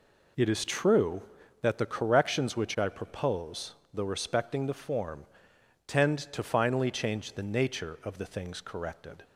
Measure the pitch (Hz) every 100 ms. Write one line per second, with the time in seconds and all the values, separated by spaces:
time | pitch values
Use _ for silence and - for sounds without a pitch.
0 | _ _ _ - 113 107 - - 185 214
1 | 87 92 - - - _ 120 - 110 -
2 | 113 123 - - 123 - 104 - 98 -
3 | 95 - 143 92 80 87 - - _ 107
4 | 98 95 - 117 - 139 135 - - 131
5 | 87 76 73 - _ _ _ _ - 143
6 | 147 147 - - 110 117 117 131 127 -
7 | 113 107 - - 101 113 131 - 82 80
8 | 107 92 95 - 90 87 - 90 82 -
9 | 80 80 -